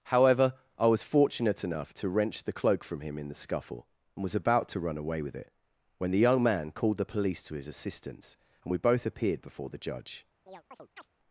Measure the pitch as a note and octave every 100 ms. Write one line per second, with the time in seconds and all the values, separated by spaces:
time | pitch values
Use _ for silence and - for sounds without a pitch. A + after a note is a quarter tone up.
0 | - B2+ C3 B2+ C3 B2+ _ - A#2 A2+
1 | - D3 C#3+ - A2+ G2+ F#2 D#2+ D#2 -
2 | G2 G2 G#2+ - - - A#2+ F#2+ - D#2
3 | D2+ D2 D2 C#2+ - D#2 - A#1+ - _
4 | _ - F#2+ G#2 G2+ A#2+ - F#2+ E2+ D#2
5 | D2+ D#2+ C#2+ C2 - _ _ _ _ _
6 | F#2 F#2+ A#2+ C3 A#2+ F#2+ D#2 - A2 G2+
7 | G2 G#2+ G2 E2+ - D2+ C#2 - G2+ -
8 | - A1+ - - _ _ - F2+ A#2+ B2
9 | A2 - G#2+ D#2 - - C2+ - E2 B1+
10 | - - _ _ F#3 F#3 _ B3+ C#3 -
11 | - _ _